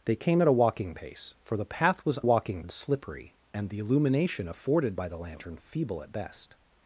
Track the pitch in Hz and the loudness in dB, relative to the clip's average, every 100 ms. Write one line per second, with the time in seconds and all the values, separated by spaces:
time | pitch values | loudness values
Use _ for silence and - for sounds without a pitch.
0 | - 110 - 170 165 123 117 - 95 78 | -2 0 2 4 6 6 4 2 -8 -8
1 | 73 - - - - 104 101 - 165 190 | -10 -8 -8 -10 -6 -4 -4 2 2 2
2 | 160 135 120 113 - 90 87 - - 139 | -2 0 4 4 2 -8 -2 -2 0 -2
3 | - 76 - _ _ 104 101 104 107 139 | -4 -14 -16 _ _ -6 -6 -6 2 4
4 | 147 135 175 - 87 - - 160 127 92 | 4 2 0 -2 -8 -6 0 2 0 -4
5 | 90 85 85 78 87 80 - 156 143 82 | -6 -8 -10 -10 -12 -14 -10 -6 -4 -6
6 | 69 107 87 - - - _ _ | -8 -10 -8 -10 -12 -14 _ _